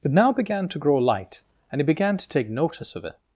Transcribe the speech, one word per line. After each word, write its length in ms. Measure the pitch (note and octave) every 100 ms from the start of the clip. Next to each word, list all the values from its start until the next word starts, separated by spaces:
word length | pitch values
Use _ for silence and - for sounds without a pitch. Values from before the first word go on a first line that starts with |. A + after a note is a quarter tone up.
It 80 | D3
now 200 | D#3 B3
began 360 | C4 G#3 G3+ F#3+
to 100 | -
grow 180 | D3 C#3
light, 460 | B2 G2+ F#2+ - _ _ _
and 80 | C3+
he 60 |
began 320 | C#3+ D#3+ G3 G3
to 100 | -
take 220 | C#3+ G#2+
notice 460 | A2+ D#3+ - -
of 100 | F2+
it. 80 | E2 - _